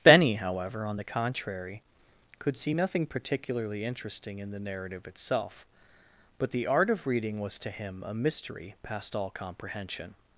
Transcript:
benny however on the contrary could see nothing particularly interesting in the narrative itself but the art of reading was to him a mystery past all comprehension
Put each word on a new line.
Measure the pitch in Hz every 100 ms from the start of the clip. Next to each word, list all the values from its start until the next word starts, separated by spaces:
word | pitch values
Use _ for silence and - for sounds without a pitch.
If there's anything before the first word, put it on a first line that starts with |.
benny | 165 165 147
however | 104 92 92 92 110
on | 107 104
the |
contrary | - 120 117 127 - 92 90 101 _ _ - _ _ -
could | - 135
see | -
nothing | 160 185 175
particularly | 156 127 - 135 - 120 110 104
interesting | 110 127 107 - - 101
in | 101
the | 101
narrative | 101 95 95 92 92
itself | - - 127 101 - - _ - - - - - _
but | 131
the | 123 104
art | 143 202
of | 214 139
reading | 120 110 107
was | 101 -
to | 107
him | 98 101 92 -
a |
mystery | 110 143 - - - 95 -
past | - 107 - 107
all | 95
comprehension | - 95 85 107 104 95 - 78 - _